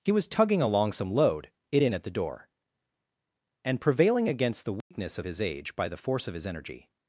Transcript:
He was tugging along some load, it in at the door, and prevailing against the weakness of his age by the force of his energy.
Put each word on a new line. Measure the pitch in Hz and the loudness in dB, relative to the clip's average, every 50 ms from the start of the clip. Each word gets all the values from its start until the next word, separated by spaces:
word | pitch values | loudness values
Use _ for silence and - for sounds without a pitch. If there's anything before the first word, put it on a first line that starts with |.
| _ | _
He | - | 2
was | 208 214 175 | 2 2 0
tugging | - - - 220 208 214 180 | 0 2 2 4 4 4 2
along | 139 110 104 101 107 107 95 | 2 4 4 2 2 2 0
some | - 101 92 | -2 -4 0
load, | 98 131 156 135 80 76 - - _ _ _ _ | 2 4 4 4 2 -2 -8 -14 _ _ _ _
it | - 143 | 2 4
in | 143 123 104 | 4 4 2
at | 87 - | -2 -6
the | 104 | -6
door, | 87 104 87 76 62 - - _ _ _ _ _ _ _ _ _ _ _ _ _ _ _ _ _ _ _ _ _ _ _ _ | -4 -4 -4 -4 -6 -10 -16 _ _ _ _ _ _ _ _ _ _ _ _ _ _ _ _ _ _ _ _ _ _ _ _
and | 131 131 123 | -4 -4 0
prevailing | - 151 135 127 165 208 240 247 226 - | 0 0 4 4 4 4 4 2 0 0
against | 143 117 127 120 110 - - | 0 0 0 0 0 -2 -6
the | 120 98 | -6 -6
weakness | 101 - _ - - 95 80 - | -6 -8 _ -8 -6 -6 -4 -4
of | - 80 | -4 -6
his | 90 82 87 | -6 -4 -2
age | - 85 73 71 73 - - | -2 -4 -4 -6 -10 -10 -6
by | - 87 90 | -4 -4 -4
the | 85 | -4
force | - - 131 131 131 - | -6 -4 -4 -4 -2 -4
of | - 85 | -6 -8
his | 85 80 | -6 -6
energy. | 98 87 78 69 - 64 60 _ _ _ _ _ | -6 -8 -8 -10 -12 -14 -14 _ _ _ _ _